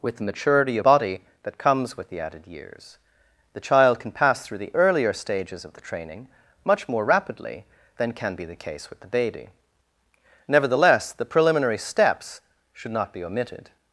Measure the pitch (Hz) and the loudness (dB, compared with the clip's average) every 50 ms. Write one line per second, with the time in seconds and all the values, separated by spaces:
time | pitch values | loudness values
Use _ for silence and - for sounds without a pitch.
0 | - 120 117 - 110 101 101 - - 147 143 143 135 131 120 110 98 135 139 147 | -6 -6 -6 -4 -8 -6 -6 -2 0 4 4 4 2 2 -2 2 4 6 6 6
1 | 120 95 92 92 _ _ _ _ _ 107 - - - 143 135 135 127 117 - - | 4 -2 -6 -8 _ _ _ _ _ -12 -12 0 2 2 2 2 -2 -6 -8 -14
2 | 87 _ 90 85 80 80 78 78 80 87 85 73 - - - - - - - _ | -14 _ -10 -8 -8 -10 -10 -16 -18 -18 -18 -16 -16 -18 -20 -20 -20 -20 -20 _
3 | _ _ _ _ _ _ _ _ _ _ _ 104 - - 139 135 135 127 120 - | _ _ _ _ _ _ _ _ _ _ _ -14 -2 2 6 6 6 6 4 0
4 | - 110 - - 151 139 123 - - - 110 95 101 - - 160 180 190 185 156 | -6 -12 -2 2 2 2 2 0 -6 -12 -10 -10 -10 -6 0 2 2 2 2 2
5 | 123 107 95 - - - 104 95 92 - 92 85 - 80 _ - - - 98 85 | 0 0 -2 -4 -6 -6 -6 -6 -6 -8 -12 -16 -16 -18 _ -20 -12 -10 -10 -10
6 | 82 80 78 104 131 - _ _ _ _ _ _ _ 175 202 202 - - 120 110 | -10 -12 -14 -16 -18 -20 _ _ _ _ _ _ _ 0 0 0 0 -4 -4 -2
7 | 107 120 170 196 - - - - - 58 58 - - _ _ _ _ _ _ - | 2 2 2 2 2 -6 -14 -12 -12 -14 -14 -14 -18 _ _ _ _ _ _ -6
8 | 120 117 117 - 120 101 92 82 87 82 85 _ - - 76 73 - - - _ | -4 -4 -4 -6 -6 -6 -6 -6 -10 -12 -12 _ -12 -12 -12 -12 -14 -18 -18 _
9 | - 92 120 123 123 110 - 69 62 98 _ _ _ _ _ _ _ _ _ _ | -12 -4 -2 -2 -2 -2 -6 -10 -18 -18 _ _ _ _ _ _ _ _ _ _
10 | _ _ _ _ _ _ _ _ _ - 139 147 135 127 123 135 170 175 135 107 | _ _ _ _ _ _ _ _ _ 2 4 4 4 4 2 4 6 6 6 4
11 | - - - _ 117 _ - 160 160 160 160 151 139 120 110 101 - - - - | 2 -8 -8 _ -10 _ 2 4 4 4 4 2 0 0 -2 -4 -6 -6 2 2
12 | 214 139 87 - - - - - _ _ _ _ _ _ _ - - 117 113 110 | 4 4 2 -2 -8 -20 -20 -20 _ _ _ _ _ _ _ -14 -12 -6 -4 -4
13 | 98 - - 92 87 85 95 120 123 - - - - - _ _ _ _ | -4 -4 -6 -10 -10 -6 -4 -6 -6 -6 -10 -18 -18 -20 _ _ _ _